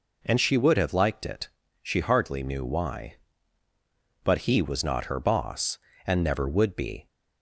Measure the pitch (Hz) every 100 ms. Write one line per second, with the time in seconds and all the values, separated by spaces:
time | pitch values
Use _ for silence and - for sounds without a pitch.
0 | _ _ - 117 - 135 139 151 80 87
1 | 104 - - - - _ _ _ - 92
2 | 87 123 - 69 67 67 64 78 82 55
3 | 55 - _ _ _ _ _ _ _ _
4 | _ _ - 87 - 123 71 69 78 62
5 | - 67 101 110 53 - - - _ _
6 | - 90 82 69 69 82 107 90 58 50
7 | _ _ _ _